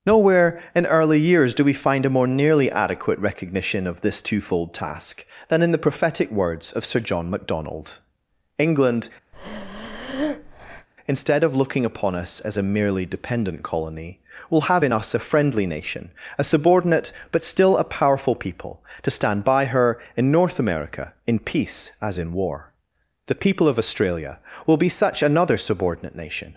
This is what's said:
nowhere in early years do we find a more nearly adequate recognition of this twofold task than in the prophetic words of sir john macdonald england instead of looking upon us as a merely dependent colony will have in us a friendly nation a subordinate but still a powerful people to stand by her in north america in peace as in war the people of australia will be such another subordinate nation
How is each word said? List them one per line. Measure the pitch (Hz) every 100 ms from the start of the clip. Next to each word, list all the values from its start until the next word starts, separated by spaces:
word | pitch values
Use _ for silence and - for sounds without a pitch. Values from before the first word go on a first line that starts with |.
nowhere | - 220 196 185 170 170 -
in | 175 175
early | 160 156 151
years | 160 175 127
do | 120
we | 143
find | 139 147 135 135
a |
more | 131
nearly | 127 131 147 151 131
adequate | - 92 90 - -
recognition | 98 - 90 95 - 104
of | 92 85
this | 107 -
twofold | - 104 - 90 85
task | - 80 82 - - - - -
than | 160
in | 170
the | 156
prophetic | 151 - 165 - 165
words | 107 87 82 -
of | 113
sir | - 123
john | 110 90 85
macdonald | 95 - 82 76 78 78 - _ _ _ _ _ -
england | 156 147 127 117 - - _ - - 214 196 202 220 - 269 262 302 - - - - - _ _ -
instead | 135 - 147
of | 160 135
looking | 131 139 113
upon | - 101 90
us | 87 -
as | - 101
a | 98
merely | 104 101 95 92
dependent | 92 - 120 98 78
colony | - 82 80 80 82 92 _ - -
will | 160 147
have | 180
in | 143
us | 110 -
a | 117 -
friendly | 151 147 113 92
nation | 78 - - 87 - - -
a |
subordinate | - 156 156 180 170 160 - - -
but | 170
still | - - 190 190
a |
powerful | 160 - 143 135 - 117
people | 98 - - - - -
to | -
stand | - 120 101
by | 101 135
her | 135 127 120 113 -
in | - 131
north | 156 180 -
america | 113 80 73 - - _
in | - 113
peace | - 160 101 - - _
as | 107 90
in | 82
war | 87 92 69 - _ _ _ _ _ -
the | -
people | 196 190 156
of | 117
australia | - - 98 85 71 67 - - -
will | 156
be | 180
such | - 202 -
another | 147 151 175 113
subordinate | - 92 92 85 -
nation | - 78 - 87